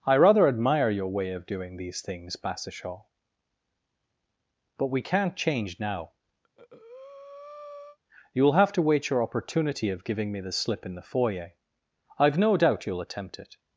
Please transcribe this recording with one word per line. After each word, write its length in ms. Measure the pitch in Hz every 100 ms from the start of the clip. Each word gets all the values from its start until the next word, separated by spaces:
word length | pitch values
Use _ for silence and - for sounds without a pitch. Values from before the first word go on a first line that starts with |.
I 140 | - 135
rather 300 | 180 214 160
admire 420 | 113 123 151 120
your 200 | 101 95
way 220 | 98 92
of 140 | 92
doing 320 | 87 98 90 90
these 240 | 90 -
things, 340 | - 90 87
Bassishaw. 680 | - 98 87 - - 90 90 _ _ _ _ _ _ _ _ _ _ _ _ _ _ _ _ _ -
But 100 | 135
we 160 | 135
can't 320 | - 196 190
change 440 | 185 - 135 101 87
now. 320 | 104 92 82 _ _ _ _ _ - - 453 494 539 554 554 571 587 587 587 571 571 587 _ - _
You'll 200 | 127 143
have 180 | 151 196
to 80 | -
wait 280 | 156 151 -
your 120 | 131
opportunity 680 | 113 - - 165 151 135 104
of 160 | 95 -
giving 260 | 107 104
me 80 | 101
the 140 | 92
slip 320 | - - 104 98
in 100 | 90
the 60 |
foyer 500 | - 131 120 92 85 _ _ _ _ _ _ -
I've 180 | 143 147
no 200 | 214 208
doubt 300 | 160 104 -
you'll 140 | 90
attempt 360 | 87 - 95 -
it." 200 | - - _